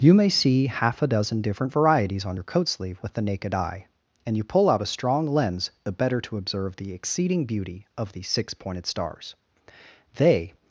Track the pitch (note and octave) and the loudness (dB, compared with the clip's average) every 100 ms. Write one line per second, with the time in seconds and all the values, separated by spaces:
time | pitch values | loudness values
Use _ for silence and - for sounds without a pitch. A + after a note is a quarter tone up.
0 | C#3 G3+ G3+ - C#3 C3 C3+ - A#2 - | 10 8 6 4 4 4 2 2 0 2
1 | C#3+ A2 G#2 A2+ G#2+ G2 C3 D3 D#3 D3+ | 0 0 0 -2 -2 -2 -2 2 4 4
2 | G2 G2 G2 F#2 F2 F3 F3 - F#2 F2+ | 2 -2 -6 -8 -2 -2 -2 -4 -8 -8
3 | G#2+ - G2+ G2 G2+ F#2+ E2+ F#2 - _ | -8 -4 -4 -4 -4 -2 -4 -8 -18 _
4 | _ _ - A2 G#2+ F#3 G3 A2 G2+ - | _ _ -4 -4 0 2 4 2 0 -4
5 | B2+ C#3+ D#3 D3 A2+ F2+ - _ - F2+ | -2 0 0 0 0 -2 -8 _ -10 -2
6 | B2+ B2 - G#2+ F#2+ G2+ F#2+ F2+ G2 F2+ | 0 -2 -4 -8 -6 -6 -6 -8 -12 -10
7 | - - F3+ F3+ B2 G#2+ F#2 F2+ - - | -6 -2 0 0 -2 -4 -4 -10 -14 -8
8 | G#2 F#2 F#2 - - - F#2+ F2+ - - | -8 -8 -8 -6 -6 -10 -8 -8 -8 -6
9 | E2 D#2+ - - _ _ - - - - | -6 -8 -20 -20 _ _ -20 -20 -20 -20
10 | _ - D#3+ G#2+ E2+ _ _ | _ 2 4 4 0 _ _